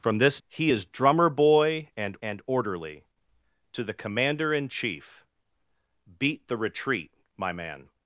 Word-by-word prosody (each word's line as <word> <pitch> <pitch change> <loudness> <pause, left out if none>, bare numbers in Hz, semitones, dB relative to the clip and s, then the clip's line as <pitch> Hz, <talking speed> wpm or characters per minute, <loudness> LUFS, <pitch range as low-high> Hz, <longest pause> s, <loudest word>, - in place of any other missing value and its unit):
From 115 -2 +1
this 140 +3 +5
he 160 -1 0
is 105 -5 +1
drummer 140 - +5
boy 150 +1 +4
and 100 -3 -5
and 105 -3 -6
orderly 90 - -4 0.7
to 120 - -4
the 110 -1 -7
Commander 145 +8 0
in 140 -3 -1
chief. - - -6 0.9
Beat 145 +3 -1
the 120 - -3
retreat, 110 -1 -3 0.2
my 95 -1 -3
man." 80 -6 -11
125 Hz, 140 wpm, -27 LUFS, 100-150 Hz, 0.9 s, this